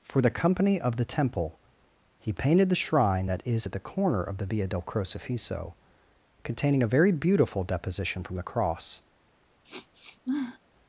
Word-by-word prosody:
For 135 Hz, -, +1 dB
the 125 Hz, -2 st, +4 dB
Company 185 Hz, +5 st, +2 dB
of 125 Hz, -4 st, -2 dB
the 120 Hz, -, 0 dB
Temple 115 Hz, -, -2 dB, 0.6 s
he 110 Hz, -, -4 dB
painted 175 Hz, -, +4 dB
the 180 Hz, -, +3 dB
shrine 95 Hz, -, +2 dB
that 90 Hz, -1 st, -3 dB
is 115 Hz, -2 st, 0 dB
at -, -, -7 dB
the -, -, -4 dB
corner 180 Hz, -, -1 dB
of 95 Hz, +2 st, -8 dB
the 100 Hz, -, -4 dB
Via 100 Hz, -1 st, -2 dB
del 90 Hz, -1 st, -4 dB
Crocifisso, 110 Hz, +4 st, -3 dB, 0.7 s
containing 135 Hz, +2 st, +1 dB
a -, -, +2 dB
very 155 Hz, -, +5 dB
beautiful 165 Hz, -, +2 dB
Deposition 90 Hz, +1 st, -3 dB
from 90 Hz, 0 st, -9 dB
the 90 Hz, -, -6 dB
Cross. -, -, -1 dB
115 Hz, 155 wpm, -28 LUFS, 95-155 Hz, 0.7 s, very